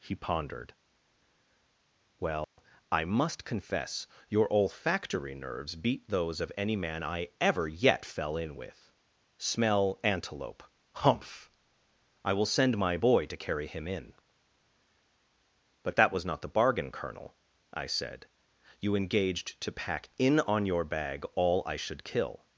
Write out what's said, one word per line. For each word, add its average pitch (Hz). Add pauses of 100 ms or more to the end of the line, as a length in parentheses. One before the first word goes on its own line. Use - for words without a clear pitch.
he -
pondered; 78 (1500)
"well, 78 (280)
I 80
must 120
confess, - (220)
your 107
olfactory 101
nerves 67
beat 117
those 82
of 80
any 104
man 80
I 85 (100)
ever 90
yet 95
fell 76
in 80
with. - (460)
Smell 104
antelope! 76 (320)
Humph! - (760)
I 98
will 104
send 127
my 90
boy 90
to 80
carry 76
him 80
in." 85 (1700)
"But 90
that 110
was 87
not 80
the 82
bargain, 107
colonel," - (380)
I 71
said; - (520)
"you 101
engaged 95
to -
pack -
in 135
on 104
your 87
bag 76 (100)
all 90
I 76
should -
kill. 67 (120)